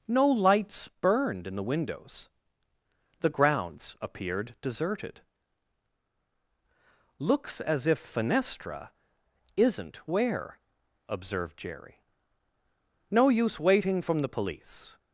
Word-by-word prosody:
No 260 +5 +5
lights 205 -5 +3
burned 185 - +1
in 95 - -8
the 100 - -4
windows. 140 +8 -5 0.9
The 165 - +2
grounds 140 - +1
appeared 100 +6 -6
deserted. 160 - -5 2.0
"Looks 285 +2 0
as 155 -3 -1
if 160 -4 +3
Fenestra 120 - -3 0.6
isn't 230 0 +2
where," 210 +7 -1 0.5
observed 90 -2 -5
Jerry. - - -12 1.1
"No 240 +6 +7
use 230 -7 +2
waiting 190 +2 +4
from 165 -2 0
the 135 - 0
police." 105 -4 -7
160 Hz, 95 wpm, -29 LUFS, -, 2.0 s, No